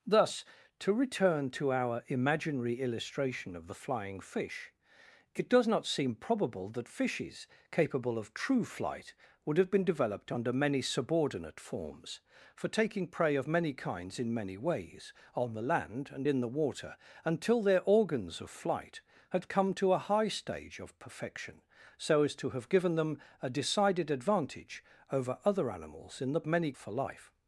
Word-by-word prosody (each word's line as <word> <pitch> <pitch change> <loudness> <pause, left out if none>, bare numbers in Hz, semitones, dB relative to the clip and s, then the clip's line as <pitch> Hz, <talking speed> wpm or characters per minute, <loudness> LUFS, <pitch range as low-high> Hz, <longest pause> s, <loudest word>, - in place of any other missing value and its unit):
Thus, 215 +1 +5 0.4
to 195 - +3
return 190 - +3
to 140 0 0
our 125 -2 0
imaginary 135 -3 +1
illustration 125 -4 -3
of 85 -1 -13
the - - -10
flying 100 -1 -5
fish, - - -6 0.6
it - - -2
does 250 -1 +7
not 215 - +3
seem 130 -7 0
probable 110 - -1
that 120 +1 -7
fishes 270 - -3 0.2
capable 140 -9 +1
of 110 -1 -8
true 260 -4 +2
flight 475 - -6 0.3
would 150 +3 +1
have 190 -1 +6
been 195 -1 +4
developed 130 - 0
under 120 +1 -1
many 140 +1 +2
subordinate 135 - 0
forms, - - -9 0.4
for - - -3
taking 215 -5 +1
prey 155 -2 +2
of 135 +1 0
many 165 -2 +2
kinds 95 -8 -7
in 115 -2 -2
many 95 -5 -5
ways, - - -4 0.2
on 120 -2 -1
the 110 - -6
land 130 +2 -1
and 135 +1 -4
in 145 -3 +3
the 120 -1 0
water, 145 -1 -2 0.3
until 165 +9 +3
their 195 -3 +5
organs 155 - +3
of - - -11
flight - - -5 0.3
had 185 -1 -1
come 195 -1 +3
to 190 -1 +4
a 180 - +2
high 210 +1 +3
stage - - -6
of - - -14
perfection, - - -10 0.4
so 150 -2 +4
as 145 - +1
to - - -4
have 125 -3 -7
given 185 -3 +4
them 155 -2 0 0.2
a 135 - -2
decided 175 - +2
advantage 145 +3 -1 0.3
over 130 -2 -1
other 205 -2 +3
animals 75 -3 -11
in 130 0 -1
the 160 +1 -1
many 165 -2 +2
for - - -13
life. - - -5
145 Hz, 165 wpm, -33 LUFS, 125-190 Hz, 0.6 s, does